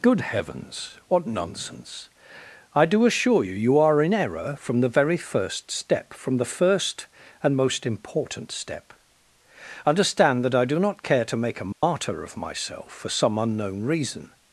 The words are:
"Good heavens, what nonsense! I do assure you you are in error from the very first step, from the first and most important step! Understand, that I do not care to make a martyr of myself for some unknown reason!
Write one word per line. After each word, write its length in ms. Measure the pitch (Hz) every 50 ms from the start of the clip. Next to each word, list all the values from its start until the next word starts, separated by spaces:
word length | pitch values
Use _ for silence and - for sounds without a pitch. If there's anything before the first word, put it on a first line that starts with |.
"Good 200 | - 240 254 170
heavens, 760 | 120 - - 104 - - - - - - - - - - - - _ _
what 180 | 180 180 165
nonsense! 800 | 120 110 92 87 95 - - - - - - - - - - - - _ _ - - - - - - - - - _ -
I 140 | 143 160
do 180 | 165 208 214 233
assure 380 | 233 - - - 247 240 175
you 100 | 107 92
you 260 | 92 101 110 120 135
are 240 | 151 156 156 151 147
in 120 | 151 165 214
error 420 | 208 165 107 82 78 87 131 143
from 240 | - - - 120 120
the 80 | 127
very 300 | 123 113 147 139 151 175
first 520 | 165 - - - 120 95 95 - - - -
step, 440 | - - - - 143 - - _ -
from 240 | - - - 131
the 100 | 123 123
first 600 | - - - 180 180 196 180 - - - - - _ _ - - - - _ -
and 100 | 147 139
most 320 | 131 135 131 - - -
important 640 | 127 110 - - - - 156 127 - - - - -
step! 440 | - - - - 82 85 _ _ - _ _ _ _ _ _ _ _ _ _ _ _ - - - - - -
Understand, 600 | 147 156 190 190 - - - 185 147 127 123 123
that 100 | 127 127
I 80 | 123 127
do 160 | 127 147 165
not 240 | 196 208 190 - -
care 220 | - 151 127 117
to 100 | - -
make 240 | 117 117 117 107 -
a 60 | 101
martyr 580 | 92 101 _ - 175 160 - - - 95 78 80
of 140 | 85 -
myself 560 | - 82 80 - - - - 82 - - - -
for 160 | - - -
some 280 | - - - 117 107
unknown 440 | 110 113 117 110 107 107 98 95 101
reason! 520 | 107 127 165 165 135 - - 80 73 - _ _ _ _